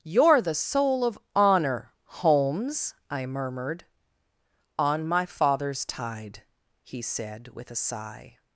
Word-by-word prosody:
"You're 265 - +6
the 165 -6 -3
soul 265 - +1
of 235 -3 -2 0.2
honor, 180 - +3
Holmes!" 165 - +1
I 135 -2 -4
murmured. 130 +4 -6 0.9
"On 150 +2 +1
my 180 +2 +2
father's 140 -4 0
tide," 110 -3 -8 0.4
he 125 - -10
said, 115 +1 -6
with 120 0 -14
a 120 - -13
sigh. 110 -2 -5
140 Hz, 120 wpm, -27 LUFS, 125-180 Hz, 0.9 s, You're